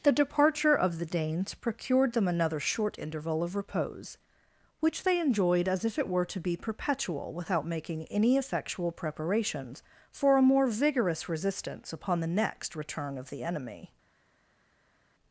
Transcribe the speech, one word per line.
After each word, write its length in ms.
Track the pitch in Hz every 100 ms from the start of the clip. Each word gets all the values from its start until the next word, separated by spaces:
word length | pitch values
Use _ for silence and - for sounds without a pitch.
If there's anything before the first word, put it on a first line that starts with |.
The 80 | 294
departure 600 | 247 285 - 302 294 302
of 240 | 302 180 165
the 80 |
Danes 480 | 165 170 156 160 190
procured 600 | - 240 214 - 262 262
them 140 | 233 190
another 320 | 170 160 151
short 380 | - - 208 -
interval 460 | 151 156 160 160
of 120 | 170
repose, 640 | 196 196 185 - - - - _ _ _ _ _ _
which 240 | 320 -
they 160 | 370 349
enjoyed 480 | 320 202 180 180 180
as 180 | 185
if 140 | 220 254
it 80 | 247
were 180 | 180
to 140 | 180 185
be 180 | 175 175
perpetual 760 | - 208 - 277 - 151 -
without 320 | 156 170 180 156
making 400 | 165 - 160 160
any 280 | 202 226
effectual 560 | 269 - 170 - - 175
preparations 920 | 165 160 147 160 214 208 143 131 127 _ - _
for 260 | - 277 269
a 100 | 262
more 180 | 269
vigorous 640 | 269 214 294 262 190 160 -
resistance 640 | 160 196 - 151 - -
upon 260 | 160 - 175
the 80 | 165
next 500 | 180 220 - - 160
return 420 | 147 - 143 139
of 100 | 131
the 160 | 143
enemy. 480 | 143 170 123 92 82 _ _ _ _ _ _ _ _ _ _ _ _ _ _